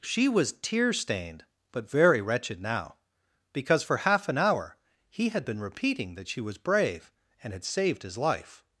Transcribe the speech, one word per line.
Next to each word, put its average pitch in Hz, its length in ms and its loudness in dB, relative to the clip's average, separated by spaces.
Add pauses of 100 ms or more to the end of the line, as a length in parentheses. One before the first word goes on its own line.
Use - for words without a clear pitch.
She - 260 0
was 202 240 4
tear 233 420 0
stained, 85 520 -6 (260)
but 113 180 -6
very 147 320 6
wretched 107 380 -4
now, 98 380 -6 (560)
because 147 300 4
for 139 140 0
half 196 300 2
an 135 100 0
hour 151 400 0 (320)
he 226 200 -2
had 214 160 -4
been 107 140 -4
repeating 101 560 -4
that 92 120 -12
she - 140 -6
was 107 160 -6
brave 170 540 0 (320)
and 107 100 -8
had 92 100 -10
saved - 400 -2
his 95 140 -10
life. 135 460 -4 (160)